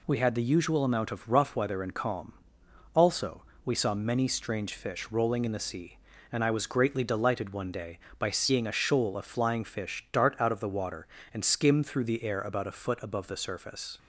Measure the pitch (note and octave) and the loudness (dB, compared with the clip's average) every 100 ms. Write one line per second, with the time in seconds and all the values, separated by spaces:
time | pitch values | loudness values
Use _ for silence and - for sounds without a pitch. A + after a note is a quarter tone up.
0 | - B2 B2 A#2 A#2+ D#3+ D#3+ D#3 C3+ A#2 | 0 2 2 2 4 2 4 2 2 0
1 | G#2+ G2+ - B2+ C#3+ - G#2 F#2+ F#2+ - | -2 -6 2 4 4 -2 -2 -2 -4 -4
2 | A2+ F#2 D#2+ - - _ - - - D#3+ | -4 -4 -8 -18 -20 _ -20 -20 -2 6
3 | F3 - F2+ - - - - A#2 A#2 G#2 | 6 4 -6 -8 -20 -8 -2 0 0 0
4 | A2 B2 C3 - - A2 G2+ - - F2 | 0 0 0 -2 -2 -2 -4 -6 -8 -8
5 | - A2+ A#2 A#2+ A#2 G#2+ - F#2 E2+ - | -4 0 2 2 0 -2 -6 -8 -12 -18
6 | - - - A#2 A2+ A2 - B2+ C3+ C3+ | -20 -20 -8 -2 0 0 0 2 4 2
7 | A#2+ A2 B2 A#2 G#2 G2 F#2 F2+ E2+ F2 | 0 2 2 2 -4 -4 -6 -6 -8 -12
8 | - - A2 - - B2+ A2 - - C#3+ | -20 -4 -2 -2 2 2 2 -2 2 2
9 | A2 G2 - B2 A#2 A#2 G#2+ - F2+ - | 2 -4 -6 0 0 0 -4 -8 -8 -10
10 | - B2 C3 - A#2 G#2 G#2 G2 F2+ E2 | -2 4 4 4 0 2 -2 -2 -4 -6
11 | - - - A2+ - - D3 D3 C#3+ C#3 | -14 -20 -10 -4 0 4 6 4 2 -2
12 | A#2 A2+ A2 G2 G#2 G2 G2 - - A#2+ | 0 -2 -2 -4 -2 -4 -4 -6 -4 -4
13 | G#2 G2+ F#2 F#2+ - F2+ - - - - | -4 -6 -6 -8 -6 -8 -10 -12 -12 -14